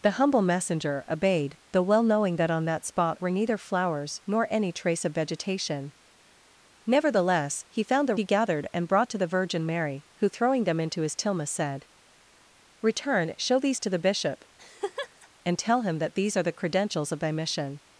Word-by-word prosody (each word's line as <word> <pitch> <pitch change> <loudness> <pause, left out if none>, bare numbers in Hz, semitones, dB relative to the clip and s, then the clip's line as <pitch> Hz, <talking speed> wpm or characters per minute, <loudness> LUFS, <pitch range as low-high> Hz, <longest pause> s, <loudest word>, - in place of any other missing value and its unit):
The 210 -1 +3
humble 270 -2 +5
messenger 170 -6 0
obeyed, 160 -3 0
though 185 -1 +5
well 210 +4 +5
knowing 210 -6 +3
that 165 -2 +2
on 160 -1 0
that 160 -1 -2
spot 175 0 0
were 180 - -1
neither 215 +5 +1
flowers 175 -7 -2
nor 220 +3 +1
any 210 -4 0
trace 170 0 -2
of 170 - -1
vegetation. 160 -2 -3 0.9
Nevertheless, 185 - +3
he 220 - -2
found 265 +4 +2
the 225 - +3
he 220 - +2
gathered 200 -7 +1
and 175 0 -1
brought 195 +7 +4
to 220 - -4
the 190 - +1
Virgin 180 -2 -1
Mary, 155 -4 -3
who, 205 - +2
throwing 245 +2 +1
them 165 -2 +1
into 160 0 -2
his 155 -1 -2
tilma 175 -8 -1
said, 145 -5 -3 1.0
"Return, 220 - +1
show 255 0 +3
these 265 -2 0
to 215 - -2
the 180 -2 -2
bishop, 195 +1 0 1.0
and 175 0 0
tell 235 +3 +2
him 170 -6 -2
that 160 - -3
these 205 +2 0
are 185 - +3
the 170 -1 -4
credentials 175 -3 -1
of 155 - -4
thy 160 - -1
mission." 150 -2 -3
180 Hz, 185 wpm, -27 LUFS, 160-210 Hz, 1.0 s, humble